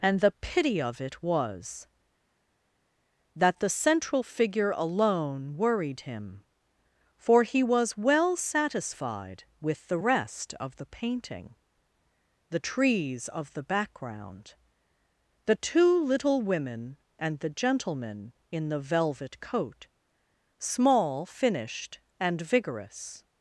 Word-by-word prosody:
And 195 0 +4
the 205 0 +5
pity 290 - 0
of 120 -3 -5
it 135 +4 -8
was, 145 - -3 1.5
that 180 +1 +4
the 205 - +1
central 310 - +3
figure 220 -4 +1
alone 165 -7 0
worried 190 - 0
him, 105 -7 -12 0.7
for 235 +1 +7
he 255 +3 +2
was 240 -2 +2
well 300 +11 +4
satisfied 140 - -3 0.2
with 155 0 -4
the 180 - 0
rest 245 +8 0
of 135 0 -9
the 140 - -12
painting, 245 +1 -7 1.0
the - - -2
trees 180 - +1
of 160 -4 -9
the 150 - -8
background, 110 - -6 0.9
the 220 0 +5
two 350 +1 +5
little 275 0 +2
women 135 - -4 0.2
and 155 -2 -3
the 160 - -3
gentleman 145 - -3 0.2
in 155 -2 -4
the 150 -1 -2
velvet 145 -2 -2
coat, - - -5 0.7
small 210 - +3
finished 190 - -3 0.2
and 175 -2 0
vigorous. 160 - -3
175 Hz, 115 wpm, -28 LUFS, -, 1.5 s, for